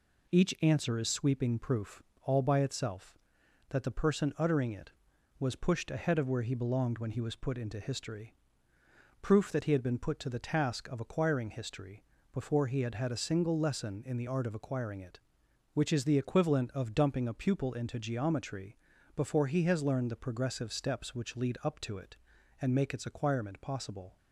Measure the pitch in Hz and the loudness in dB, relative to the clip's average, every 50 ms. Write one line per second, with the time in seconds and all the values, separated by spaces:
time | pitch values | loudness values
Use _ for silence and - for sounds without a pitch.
0 | _ _ _ _ _ _ - 180 190 - - - 165 160 156 139 - - 117 113 | _ _ _ _ _ _ 6 6 6 6 2 2 4 4 4 4 2 0 -2 -2
1 | 113 - - - - 143 135 - 131 123 117 113 - - 135 110 98 - - - | 0 -2 -2 2 2 2 2 2 2 0 0 0 0 0 0 0 0 -6 -12 -20
2 | - _ _ _ - - 131 139 135 147 143 139 139 135 - - 139 113 92 95 | -20 _ _ _ -2 2 2 2 4 4 4 4 2 2 0 -4 -4 -4 -4 -8
3 | - - _ _ _ _ _ _ _ _ _ _ _ _ - 135 - 131 - - | -14 -20 _ _ _ _ _ _ _ _ _ _ _ _ -4 -2 -2 -2 -2 2
4 | - 156 143 - 156 143 - - 156 170 165 139 127 117 104 92 - - _ _ | 2 2 2 2 -2 -2 0 0 0 2 2 2 2 0 -4 -8 -12 -18 _ _
5 | _ _ _ _ _ _ _ _ 139 131 - - - - 175 - - - 135 - | _ _ _ _ _ _ _ _ -2 -2 -2 -2 0 0 0 0 -2 -6 -8 -4
6 | - - 170 156 139 127 131 123 113 113 131 117 120 120 127 131 127 120 120 113 | 0 0 2 2 2 0 0 0 0 -2 -2 -2 0 0 0 2 0 0 -2 -2
7 | 117 110 107 123 117 117 - _ - 143 127 123 117 107 107 104 - - 127 - | -4 -4 -2 -2 -4 -4 -6 _ -4 -4 -4 -4 -6 -6 -8 -6 -6 -6 -6 -6
8 | - - 113 104 110 113 _ _ _ _ _ _ _ _ _ _ _ _ _ - | -6 -10 -10 -10 -12 -16 _ _ _ _ _ _ _ _ _ _ _ _ _ -20
9 | - _ _ _ - - 196 202 190 - - 151 - 156 147 131 117 127 120 120 | -20 _ _ _ 4 6 6 6 6 2 -2 -2 2 2 2 2 4 0 -2 0
10 | - - 151 - - 139 120 117 - - - 160 147 123 117 - - - 127 110 | 0 -4 -4 -4 -6 -6 -6 -6 -6 -2 0 0 0 0 -2 -4 -6 -6 -6 -6
11 | 113 - - - 160 160 151 131 117 107 - 120 107 - - - 95 95 101 - | -8 -6 0 2 2 4 2 2 0 -4 -6 -8 -10 -10 -10 -12 -14 -14 -16 -18
12 | _ _ _ _ _ _ - 131 - - 151 143 143 120 127 139 123 120 107 101 | _ _ _ _ _ _ -8 -8 -2 2 2 2 2 2 0 0 0 0 -2 -2
13 | 131 123 120 110 - - 160 170 175 165 165 156 156 151 131 - - 107 98 101 | -4 -2 -2 -4 -2 0 2 2 4 2 2 2 2 0 0 -2 -6 -6 -8 -8
14 | 120 131 127 120 120 120 131 135 117 117 104 107 - - 139 131 120 107 101 98 | -6 -4 -4 -4 -2 -2 -2 -2 -2 -2 -4 -6 -6 -6 -4 -4 -4 -4 -6 -8
15 | 92 87 - - _ _ _ _ _ _ _ _ _ _ _ 147 151 - 170 147 | -12 -14 -18 -20 _ _ _ _ _ _ _ _ _ _ _ 2 2 4 2 2
16 | 123 151 147 139 131 - - 185 180 170 147 135 123 117 - 139 127 113 104 - | 4 4 4 4 2 4 4 4 4 6 4 2 2 0 -2 -4 -4 -2 2 2
17 | 147 143 - 131 123 117 110 - - 190 196 - 143 131 - 120 120 113 - 120 | 2 2 2 0 -2 -2 -4 -2 0 0 0 2 0 -4 -4 -4 -6 -4 -4 -6
18 | 107 110 117 120 135 160 160 127 - - - 95 95 101 - _ _ _ _ _ | -4 -4 -2 0 2 2 0 0 -2 -6 -10 -10 -10 -12 -16 _ _ _ _ _
19 | _ _ _ - 143 - - 156 147 131 147 185 160 170 180 160 143 139 135 127 | _ _ _ -4 -2 2 2 2 2 4 2 2 4 4 2 2 2 2 2 2
20 | 123 120 113 - - 131 117 120 131 127 - - 123 107 - - - 139 131 - | 0 -2 -4 -4 -6 -6 -2 -2 -2 -2 -2 -4 -6 -6 -6 -4 -2 -4 -4 -4
21 | - - - 123 113 - - 120 127 127 117 - - 135 - - - - 104 92 | -6 -8 -8 -6 -8 -6 -4 -2 -2 -2 -2 -2 -4 -4 -4 -4 -10 -8 -8 -10
22 | 92 - - - _ _ - - _ _ _ _ - 131 127 135 139 - - 120 | -10 -14 -20 -20 _ _ -20 -20 _ _ _ _ 0 2 2 2 2 0 -2 -8
23 | - 113 _ - - 143 139 127 107 98 95 - - - 135 123 - - 101 98 | -8 -10 _ -2 0 0 0 0 -2 -6 -10 -12 -8 -8 -6 -6 -6 -8 -10 -12
24 | 90 95 - _ _ _ | -14 -16 -20 _ _ _